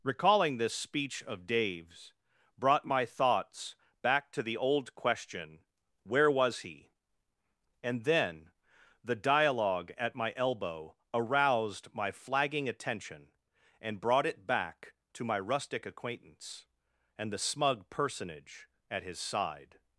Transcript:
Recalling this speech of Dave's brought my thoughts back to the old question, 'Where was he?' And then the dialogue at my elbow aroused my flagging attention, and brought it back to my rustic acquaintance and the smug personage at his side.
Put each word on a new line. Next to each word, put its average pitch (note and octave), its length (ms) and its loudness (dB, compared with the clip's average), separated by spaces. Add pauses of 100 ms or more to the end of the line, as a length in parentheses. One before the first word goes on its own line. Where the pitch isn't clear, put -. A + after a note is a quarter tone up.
Recalling E3 540 4
this A2+ 160 2
speech - 500 -6
of F#2+ 220 -8
Dave's F2+ 680 -2 (440)
brought C3+ 280 4
my C3 200 2
thoughts - 720 0 (260)
back C3+ 300 0
to C#3 100 -4
the A2+ 160 -4
old C3 380 0
question, E2+ 640 -4 (440)
'Where C#3+ 280 4
was B2+ 300 0
he?' D2+ 280 -16 (960)
And B2 200 -4
then G2 480 0 (520)
the A#2+ 120 0
dialogue A2+ 840 2
at A#2 160 -4
my A2+ 200 -2
elbow F#2+ 600 -2 (180)
aroused A#2 800 2
my G2+ 180 -4
flagging C#3+ 540 -2
attention, G2+ 680 -8 (500)
and A2 180 -8
brought B2 260 4
it G#2 200 -6
back F#2+ 480 -4 (200)
to B2 120 -8
my A2 120 0
rustic A#2 480 -4
acquaintance - 800 -12 (520)
and G#2+ 140 -6
the G#2 60 -6
smug C3+ 520 0
personage F2 800 -6 (200)
at G2 140 -4
his F2+ 160 -10
side. D#2 600 -4 (180)